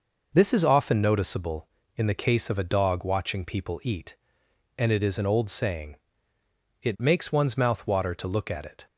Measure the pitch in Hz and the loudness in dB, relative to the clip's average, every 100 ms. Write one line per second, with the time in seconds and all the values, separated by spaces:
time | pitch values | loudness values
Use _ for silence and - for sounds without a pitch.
0 | _ _ _ 156 202 226 156 139 - 110 | _ _ _ 4 4 4 4 4 4 2
1 | 104 104 92 - 85 80 - _ _ - | 4 2 0 -2 -4 -8 -10 _ _ -4
2 | 107 98 - 117 - 101 90 101 98 90 | -2 0 0 0 0 -2 0 2 2 0
3 | 92 95 - 98 90 98 - 85 123 90 | -2 -4 -4 -8 -6 -6 -6 -6 -4 -6
4 | - - _ _ _ _ _ - 117 107 | -8 -20 _ _ _ _ _ -4 0 2
5 | 101 98 98 110 107 - 110 85 76 73 | 0 0 0 0 0 -2 -2 -4 -10 -16
6 | _ _ _ _ _ _ _ _ 120 98 | _ _ _ _ _ _ _ _ -6 -2
7 | 127 175 - 147 143 123 123 110 - 98 | 0 0 0 0 0 0 0 0 -2 -2
8 | 92 87 92 95 - 82 - - - | -2 -4 -4 -4 -4 -10 -10 -18 -20